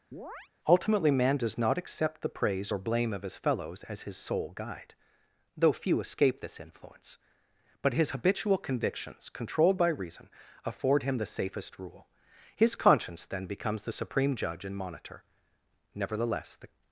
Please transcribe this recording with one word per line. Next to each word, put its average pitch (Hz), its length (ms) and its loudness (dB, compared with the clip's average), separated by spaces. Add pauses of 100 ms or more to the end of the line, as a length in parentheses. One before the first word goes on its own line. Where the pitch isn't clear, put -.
(680)
Ultimately 180 440 4
man 135 280 2
does 117 200 -2
not 120 200 2
accept - 420 -4
the - 80 -4
praise 101 440 -2
or 101 80 0
blame 113 360 0
of 92 80 -6
his 95 160 -6
fellows 92 460 -2
as - 180 -8
his 98 160 -8
sole 90 360 -2
guide, 107 400 -10 (640)
though 220 160 6
few 156 280 0
escape 131 400 2
this - 200 -10
influence, - 580 -16 (640)
but 135 140 2
his 147 160 4
habitual - 480 2
convictions, - 720 -4
controlled 165 480 4
by 175 100 4
reason, 98 400 -4 (380)
afford 131 360 2
him 131 140 0
the 110 100 0
safest - 520 -6
rule. 90 300 -12 (460)
His 226 220 4
conscience 123 480 4
then 95 220 -6
becomes 107 380 -2
the 117 100 -4
supreme 135 420 0
judge 87 300 -4
and 98 120 -6
monitor. 92 460 -10 (720)
Nevertheless 107 640 -2
the - 120 -20 (240)